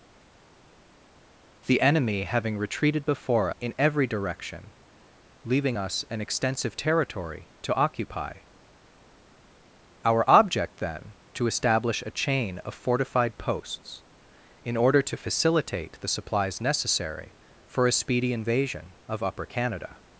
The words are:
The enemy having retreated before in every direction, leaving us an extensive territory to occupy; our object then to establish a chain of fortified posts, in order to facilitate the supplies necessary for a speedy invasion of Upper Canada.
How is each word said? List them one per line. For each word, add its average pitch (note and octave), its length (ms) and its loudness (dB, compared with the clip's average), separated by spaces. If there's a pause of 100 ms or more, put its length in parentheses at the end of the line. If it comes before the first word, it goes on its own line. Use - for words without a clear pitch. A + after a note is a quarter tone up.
(1700)
The C3 140 4
enemy B2+ 440 2
having A2 340 -2
retreated D3 480 0
before A#2 440 2 (100)
in A#2+ 160 -4
every D3 300 2
direction, F#2+ 680 -6 (720)
leaving B2+ 340 0
us G2 320 -4
an A2 120 -6
extensive C3 560 -4
territory G2 720 -2 (160)
to - 100 0
occupy; B2 600 -2 (1700)
our A2+ 260 4
object E3 480 6
then F2 360 -8 (180)
to A#2+ 140 -2
establish A#2 560 2
a - 80 -6
chain A#2 500 -2
of - 140 -10
fortified B2 600 0
posts, - 680 -6 (600)
in A#2+ 100 -4
order C3 280 6
to - 160 -6
facilitate - 840 -2
the A#2+ 80 -6
supplies G2+ 540 -2
necessary E2+ 720 -4 (320)
for B2+ 200 2
a A#2+ 60 4
speedy B2 400 0
invasion A2+ 600 -2 (120)
of G#2+ 160 -4
Upper F#2 220 -4
Canada. A#2 540 -4 (220)